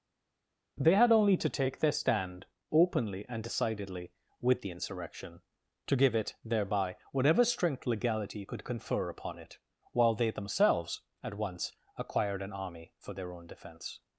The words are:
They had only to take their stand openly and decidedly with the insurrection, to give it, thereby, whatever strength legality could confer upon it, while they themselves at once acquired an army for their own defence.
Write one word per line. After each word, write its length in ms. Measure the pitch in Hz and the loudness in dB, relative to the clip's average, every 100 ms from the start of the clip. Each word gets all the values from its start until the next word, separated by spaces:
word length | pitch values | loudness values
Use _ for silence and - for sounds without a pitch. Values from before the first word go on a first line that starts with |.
| _ _ _ _ _ _ _ - | _ _ _ _ _ _ _ 2
They 140 | 135 | 4
had 160 | 190 220 | 6 6
only 260 | 226 202 190 | 6 6 4
to 100 | 143 | 2
take 320 | - 135 - | 0 -2 2
their 120 | 151 | 0
stand 540 | - - 110 92 90 - _ _ | 2 0 0 -2 -8 -14 _ _
openly 560 | 156 180 160 110 95 - | 4 4 2 -2 -4 -6
and 140 | 113 | -6
decidedly 680 | 107 - 117 104 92 90 87 _ _ _ | -4 -2 -2 -2 -4 -6 -8 _ _ _
with 220 | 120 123 | 0 2
the 80 | 98 | 0
insurrection, 720 | 87 - 90 85 - 90 85 _ _ _ _ - | -8 -6 -6 -6 -8 -12 -12 _ _ _ _ -2
to 80 | 131 | 4
give 180 | 131 | 4
it, 220 | 110 107 - | 4 -2 -10
thereby, 520 | 113 113 98 101 92 92 - | -2 0 2 0 0 -4 -6
whatever 320 | 139 135 175 | 0 2 4
strength 420 | 240 - 170 135 - | 2 0 -2 0 -2
legality 580 | 110 117 110 104 104 | 0 0 -2 -4 -6
could 220 | 98 113 | -6 -8
confer 440 | - 120 - 113 90 | -6 -8 -2 -2 -2
upon 300 | - 92 85 | -6 -8 -8
it, 200 | 82 - _ _ _ | -14 -18 _ _ _
while 220 | 120 117 | 2 2
they 160 | 110 117 | 4 0
themselves 720 | 104 98 - 202 101 85 - _ _ | -2 -6 2 2 2 -2 -10 _ _
at 120 | 120 | -8
once 380 | 101 101 87 - _ _ - | -4 -4 -4 -10 _ _ -10
acquired 460 | - 117 104 98 | -4 -2 0 -2
an 100 | 98 | -6
army 400 | 98 95 85 82 _ | -6 -6 -8 -16 _
for 140 | - | -10
their 200 | 98 90 | -6 -6
own 140 | 87 85 | -8 -12
defence. 540 | - 87 82 - - _ | -14 -14 -12 -12 -12 _